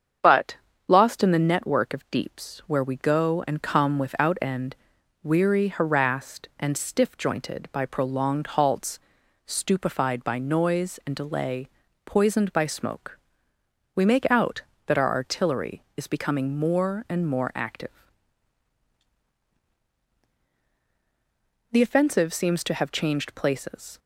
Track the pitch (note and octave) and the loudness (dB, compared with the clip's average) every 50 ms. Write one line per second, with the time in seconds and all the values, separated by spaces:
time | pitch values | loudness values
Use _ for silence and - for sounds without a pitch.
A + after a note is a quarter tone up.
0 | _ _ _ _ - F3 C#3 C3 - - - - _ _ _ _ _ - F3+ F#3+ | _ _ _ _ 6 6 6 6 4 -4 -16 -20 _ _ _ _ _ 6 6 6
1 | A3 A#3 - - G#3+ F#3+ E3+ D#3+ D#3+ E3 E3+ F3+ - - D3 A#2+ A2 _ - D3 | 6 6 2 2 2 4 4 4 4 2 2 0 0 0 0 0 0 _ -4 -10
2 | _ _ - C3 - - _ - - - - - - - D3+ C#3 C3 C3+ C3 B2+ | _ _ -4 -4 -4 -4 _ -16 -16 -16 -16 -18 -6 -2 -2 -2 0 -2 -6 -2
3 | - D3+ D3+ D#3 E3 E3 E3 E3+ - - D3 D3+ - - - D3+ C#3+ C#3 D3 C#3+ | 0 0 2 2 2 0 -2 -2 -4 -6 -6 -6 -6 0 2 2 4 4 2 0
4 | C3+ C3 - - D3 D#3+ F3+ - - C3+ C3 B2+ B2+ C3 - _ _ _ _ _ | -2 -2 0 0 2 2 2 0 -4 -4 -4 -4 -6 -8 -10 _ _ _ _ _
5 | _ _ _ _ - D3+ D#3 E3+ F#3+ G3 G3+ G3+ G3+ G3 - - E3+ D#3 D3+ C#3 | _ _ _ _ -2 0 2 2 4 4 2 2 0 -2 0 -2 0 2 4 2
6 | C3+ B2+ B2+ C#3 - - - - - _ _ - - C#3+ C#3+ - - - - - | 4 2 0 -2 -6 -14 -20 -20 -20 _ _ -4 -2 -2 -2 -2 -6 -2 2 2
7 | B3+ - - - - C#3+ - - - - - - - - - C#3 C3 - - - | 2 2 0 -4 -4 -4 -4 -4 -8 -10 -10 -12 -12 -8 -6 -6 -6 -4 -2 -4
8 | C3+ C3 C3 C3 C3+ C#3 C#3 D3 D3+ - - - D3 C#3 B2 - - - - - | -2 -2 -2 -2 0 0 0 -2 -4 -2 0 2 2 2 2 -2 -6 -10 -12 -12
9 | _ _ _ _ _ _ _ _ _ - - - - - G3 F#3 - F3 - - | _ _ _ _ _ _ _ _ _ -8 -8 -6 0 0 -2 0 0 -4 -2 0
10 | C3+ C3 B2+ B2 - A#2+ A#2 B2 C3 C#3 D#3 E3 E3+ F3 F3 F3 F3+ F#3 - - | -2 0 -2 -2 -4 -4 -4 -4 -2 -2 0 2 2 2 0 -2 -2 -6 -10 -10
11 | _ D3 C#3 - C#3+ D3 D3+ D3 C#3 C3 B2+ B2+ C3+ _ _ _ _ _ _ _ | _ -8 -6 -6 -6 -6 -4 -4 -4 -4 -6 -8 -10 _ _ _ _ _ _ _
12 | _ - - G#3 G3+ A3 - G#3+ G#3 F#3+ _ E3 D#3 D3+ - - - A2 A2+ - | _ 0 2 4 4 4 2 0 -2 0 _ -2 -2 -2 -4 -6 -6 -6 -8 -8
13 | _ - - _ _ _ _ _ _ _ _ _ _ _ _ _ _ _ _ F#3+ | _ -18 -20 _ _ _ _ _ _ _ _ _ _ _ _ _ _ _ _ 2
14 | F#3+ G#3 A#3+ C4+ - - B3 A#3 G3 - - - - _ _ _ _ - D3 C#3 | 4 4 4 2 2 2 2 2 2 0 -4 -10 -16 _ _ _ _ 0 0 2
15 | C3+ B2 - B2+ C3+ _ - - G3 E3 C#3 A2 D#2+ - - - _ _ _ - | 2 0 0 -2 -4 _ -4 -2 0 0 0 -2 -4 -6 -10 -14 _ _ _ -12
16 | D3 - - D3 - D#3 D3 C#3 C3 C#3 C#3 D3 D3+ D#3+ F3 F3+ F#3 F#3+ G3 G#3 | -6 -6 -6 -4 -2 -2 -2 0 -2 -2 -2 -2 0 0 0 0 0 -2 -4 -6
17 | A3+ - F3 F3 F3 D#3 C3+ B2+ B2+ - - B2+ A#2+ A2 - - - - _ _ | -6 -4 -4 -2 -2 0 0 -2 -2 -4 -4 -6 -8 -8 -8 -12 -14 -14 _ _
18 | _ _ _ _ _ _ _ _ _ _ _ _ _ _ _ _ _ _ _ _ | _ _ _ _ _ _ _ _ _ _ _ _ _ _ _ _ _ _ _ _
19 | _ _ _ _ _ _ _ _ _ _ _ _ _ _ _ _ _ _ _ _ | _ _ _ _ _ _ _ _ _ _ _ _ _ _ _ _ _ _ _ _
20 | _ _ _ _ _ _ _ _ _ _ _ _ _ _ _ _ _ _ _ _ | _ _ _ _ _ _ _ _ _ _ _ _ _ _ _ _ _ _ _ _
21 | _ _ _ _ _ _ _ _ _ _ _ _ _ _ - A#3+ A#3+ - - C#4 | _ _ _ _ _ _ _ _ _ _ _ _ _ _ 2 2 2 4 4 4
22 | D4 D4 - F#3+ E3 E3 - - F#3+ F3 F3 E3 - - E3 - D3+ C#3 - - | 4 4 2 2 0 0 -2 -2 0 0 0 0 -2 -4 -2 -2 -2 -2 -2 -2
23 | - D#3 D3 D3 - - _ - - C#3+ C3+ - - - - - - - - _ | -2 0 0 -2 -4 -6 _ -2 -2 0 0 -2 -6 -14 -14 -14 -16 -18 -18 _
24 | _ | _